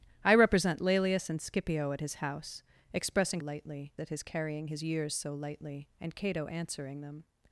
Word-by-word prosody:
I 205 +2 +10
represent 195 -7 +7
Laelius 190 0 +3
and 160 -1 -3
Scipio 160 -8 -2
at 140 - -4
his 150 -2 -4
house 140 -2 -6 0.3
expressing 180 0 +1
lightly 145 -1 -9
at 155 - -7
his 150 -2 -5
carrying 155 -2 -4
his 155 0 -6
years 160 -2 -1
so 145 - -3
lightly, 145 0 -9
and 165 -1 -8
Cato 185 -7 -2
answering 145 -4 -6
them. 145 +2 -13
155 Hz, 170 wpm, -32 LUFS, 145-175 Hz, 0.3 s, I